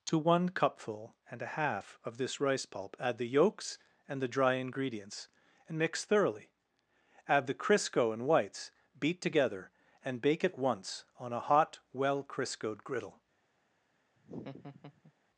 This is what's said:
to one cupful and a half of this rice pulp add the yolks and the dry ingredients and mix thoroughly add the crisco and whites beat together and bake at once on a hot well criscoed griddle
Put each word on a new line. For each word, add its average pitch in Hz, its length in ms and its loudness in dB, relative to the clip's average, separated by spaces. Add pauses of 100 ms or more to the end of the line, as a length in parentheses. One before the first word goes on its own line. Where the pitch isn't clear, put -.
to - 120 0
one 170 320 4
cupful - 640 -2 (140)
and 123 120 -12
a 117 120 -8
half 131 500 -4
of 117 140 -10
this 123 220 -4
rice 139 260 0
pulp 98 340 -12
add 123 180 -2
the 120 100 -4
yolks 143 500 2 (300)
and 135 140 -6
the 135 60 0
dry 127 280 4
ingredients 127 760 -6 (380)
and 160 100 -6
mix 160 280 -2
thoroughly 156 460 2 (760)
add 143 200 4
the 135 60 -4
crisco 147 580 2
and 117 140 -6
whites 135 460 2 (280)
beat 170 220 0
together 127 500 0 (320)
and 127 180 -4
bake 147 220 2
at 185 160 -2
once 120 460 -2 (120)
on 123 140 -10
a 120 80 -4
hot 151 400 2 (140)
well 135 300 0
criscoed - 600 -6
griddle - 380 -8 (2250)